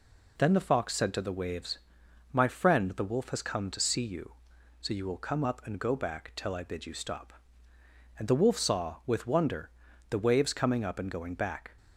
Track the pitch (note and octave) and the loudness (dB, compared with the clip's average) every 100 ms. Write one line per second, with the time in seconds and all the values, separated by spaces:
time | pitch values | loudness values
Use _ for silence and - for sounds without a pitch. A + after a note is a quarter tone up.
0 | _ - - - D3 F#3+ - B2+ - - | _ -20 -20 2 4 4 4 2 2 0
1 | G#2 G#2 G2 F#2 F2+ F2 - - _ - | 0 0 -4 -4 -4 -4 -6 -10 _ -20
2 | - - - B2+ B2+ - F#3 D3 F#2 F#2+ | -20 -20 -2 2 2 4 6 6 4 -2
3 | G2+ A#2+ - C3 - A2+ G2 - - - | -2 -2 -4 -6 -4 -4 -4 -2 0 0
4 | A#2+ E2+ - - - - - - - G2+ | -2 -6 -10 -16 -20 -20 -20 -12 -4 -4
5 | F#2+ F2 - D3 B2+ - - G2+ A2+ C3+ | -2 -6 -4 0 0 -2 -8 -4 -2 -2
6 | E2+ D#2+ - - G#2+ F2+ F2 E2+ - D#2+ | -4 -6 -12 -8 -6 -6 -6 -10 -10 -10
7 | - D#2+ - - _ - - - - - | -8 -10 -12 -20 _ -20 -20 -20 -20 -20
8 | - - A2 C3 A3 A3+ - G2 E2 - | -20 -10 2 6 6 4 0 0 -2 -8
9 | - A2+ A2+ D#3 D3+ F2 - - - - | -2 -2 2 2 2 -2 -8 -20 -20 -20
10 | - A2 A#2 B2 C#3+ - B2+ B2 G2+ - | -4 2 4 4 4 0 0 0 -2 -4
11 | F#2+ F#2 E2+ F2+ G2+ D2+ - - - | -6 -6 -8 -4 -4 -4 -12 -20 -20